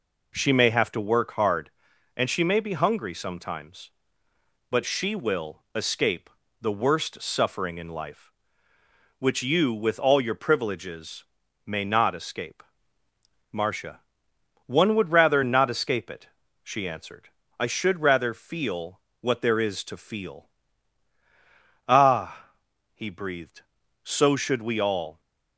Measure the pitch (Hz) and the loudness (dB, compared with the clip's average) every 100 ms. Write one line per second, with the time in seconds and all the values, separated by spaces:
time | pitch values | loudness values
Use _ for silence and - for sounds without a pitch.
0 | _ _ _ - 143 127 120 117 110 117 | _ _ _ -2 2 4 4 4 0 -2
1 | 104 117 113 - 101 85 73 _ _ _ | 0 0 0 0 0 0 -4 _ _ _
2 | _ - 127 - 170 208 208 165 175 220 | _ -4 -2 0 0 0 -2 0 0 0
3 | 107 82 98 87 - 82 76 90 - _ | -6 -8 -8 -8 -8 -10 -10 -20 -20 _
4 | _ _ _ _ _ _ _ 123 117 - | _ _ _ _ _ _ _ -2 -2 -4
5 | 196 214 113 92 78 - _ 113 - - | -4 -4 -2 -2 -4 -12 _ -6 -6 0
6 | 123 87 _ _ _ _ 113 101 127 156 | -2 -2 _ _ _ _ -4 0 0 0
7 | - - - - 113 - 90 85 85 80 | -2 -10 -8 -2 -2 -2 -6 -6 -10 -10
8 | 76 73 _ _ _ _ _ _ _ _ | -10 -14 _ _ _ _ _ _ _ _
9 | _ _ 131 123 123 170 139 110 110 107 | _ _ -2 -2 -2 2 2 2 -2 0
10 | 135 143 117 107 - 151 113 90 92 82 | 4 4 2 -4 0 0 0 -6 -8 -12
11 | 80 - _ _ _ _ - 104 101 110 | -14 -18 _ _ _ _ -8 -6 0 2
12 | 107 85 - - 80 - - _ _ _ | 2 -2 -12 -10 -12 -14 -20 _ _ _
13 | _ _ _ _ _ 107 107 104 80 - | _ _ _ _ _ -4 -2 -4 -12 -16
14 | _ _ _ _ _ _ - 131 196 220 | _ _ _ _ _ _ 0 4 4 4
15 | 170 165 160 143 127 127 131 117 - 123 | 4 6 6 4 4 2 2 -2 -2 -4
16 | - - - _ _ _ - 110 92 78 | -4 -16 -18 _ _ _ -12 -8 -6 -8
17 | - - _ _ _ - 120 - 185 180 | -14 -20 _ _ _ -6 -4 0 0 2
18 | 151 131 120 110 _ 170 127 87 85 95 | 4 4 2 -6 _ -6 -4 -4 -8 -14
19 | _ _ 120 117 120 110 110 95 - 95 | _ _ -2 0 2 2 0 -4 -12 -16
20 | - 107 87 71 _ _ _ _ _ _ | -12 -10 -10 -14 _ _ _ _ _ _
21 | _ _ _ _ _ _ _ _ - 131 | _ _ _ _ _ _ _ _ 4 8
22 | 139 120 90 - - _ _ _ _ _ | 8 6 -2 -16 -20 _ _ _ _ _
23 | 110 87 98 87 80 - _ _ _ _ | -12 -8 -8 -8 -12 -20 _ _ _ _
24 | - - 143 139 - 131 113 110 101 95 | -10 2 2 2 0 -2 -2 -2 0 -2
25 | 80 80 _ _ _ | -6 -14 _ _ _